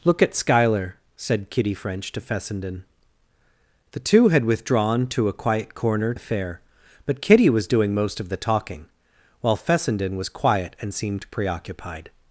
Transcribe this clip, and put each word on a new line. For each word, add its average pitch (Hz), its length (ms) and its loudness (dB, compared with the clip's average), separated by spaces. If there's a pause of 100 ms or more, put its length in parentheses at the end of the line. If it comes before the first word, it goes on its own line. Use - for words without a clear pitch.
"Look 170 180 2
at 170 140 2
Schuyler," 110 600 2 (200)
said 104 340 -4
Kitty 104 240 -2
French 95 420 -8
to 107 60 -6
Fessenden. 95 640 -6 (1080)
The 120 80 -10
two 226 280 6
had 151 180 4
withdrawn 117 640 2
to 117 200 0
a 98 60 -2
quiet 110 400 -4
corner 110 400 -2
affair. 95 480 -6 (440)
But 135 160 -4
Kitty 220 280 6
was 110 180 2
doing 104 280 2
most 104 260 -2
of 95 80 -8
the 92 80 -4
talking, 98 480 -4 (560)
while 110 160 2
Fessenden 98 600 -2
was 92 120 -6
quiet 101 520 -2
and 101 120 -8
seemed 101 380 -6
preoccupied. 87 800 -8 (200)